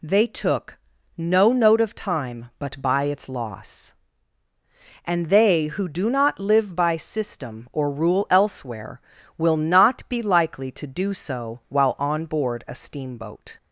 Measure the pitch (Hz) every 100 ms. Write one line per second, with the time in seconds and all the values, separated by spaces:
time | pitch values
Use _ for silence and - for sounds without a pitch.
0 | 151 196 233 - 190 131 - - _ _
1 | _ - 165 180 214 254 220 220 220 -
2 | 208 165 127 120 120 _ 143 139 131 135
3 | 143 143 - 127 113 98 - - - _
4 | _ _ _ _ _ _ _ _ - -
5 | - 175 160 202 226 170 151 151 185 147
6 | 214 269 285 - 196 220 208 175 170 165
7 | - 214 214 - 123 110 120 156 147 139
8 | 170 185 208 185 208 - 131 110 110 120
9 | _ - - - 160 156 156 180 220 254
10 | - 240 214 175 165 - 131 - 143 135
11 | 196 196 - 123 117 117 _ 139 135 -
12 | 143 151 160 156 127 120 - 120 - 143
13 | 131 120 107 - - - _